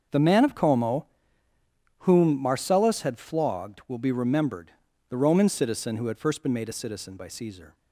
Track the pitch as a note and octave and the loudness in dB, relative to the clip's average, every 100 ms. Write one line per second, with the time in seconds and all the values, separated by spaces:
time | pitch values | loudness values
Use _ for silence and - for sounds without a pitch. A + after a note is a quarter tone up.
0 | _ C#3+ D#3 G3+ C#4 - D#3+ B2+ A#2 C3+ | _ 2 4 4 2 2 2 2 0 -4
1 | - _ _ _ _ _ _ _ _ _ | -8 _ _ _ _ _ _ _ _ _
2 | - F3+ E3 C#3 C3 C3 - F#3+ A3+ A3 | 4 6 6 2 0 -2 2 2 2 0
3 | C#3 A#2+ - D#3+ D3 F#2 G2+ G2+ - A#2+ | -6 -6 -6 -2 -2 -4 -10 -16 -12 -4
4 | C3 B2 B2 D3 D3 F#2 E2 _ _ _ | -2 0 0 0 0 -6 -14 _ _ _
5 | _ B2 D3 F3 G3+ - A#2+ G#2+ A#2+ A2 | _ 0 2 4 2 0 -4 -4 -6 -6
6 | A#2 A2 D#3 D3 C#3 A#2+ A2 - A#2 G#2 | -6 -4 -4 -4 -4 -4 -6 -10 -10 -10
7 | - F#2+ F#2 - A2+ F#2 D#2 _ _ | -14 -16 -16 -12 -12 -14 -20 _ _